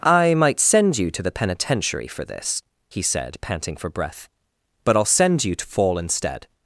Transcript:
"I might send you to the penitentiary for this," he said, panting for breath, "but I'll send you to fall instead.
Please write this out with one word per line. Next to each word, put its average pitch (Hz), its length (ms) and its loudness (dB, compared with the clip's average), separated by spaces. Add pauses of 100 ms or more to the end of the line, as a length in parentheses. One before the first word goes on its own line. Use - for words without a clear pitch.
"I 170 300 4
might 156 260 4
send 202 380 4
you 87 140 0
to - 120 -8
the 90 80 -2
penitentiary 92 760 -2
for - 180 -10
this," - 380 -8 (260)
he - 120 -6
said, 67 400 -4
panting 80 360 -6
for 87 120 -8
breath, 78 380 -6 (560)
"but 110 140 4
I'll 107 80 4
send 180 400 2
you 90 100 -2
to - 100 -8
fall 92 320 0
instead. 82 500 -6 (180)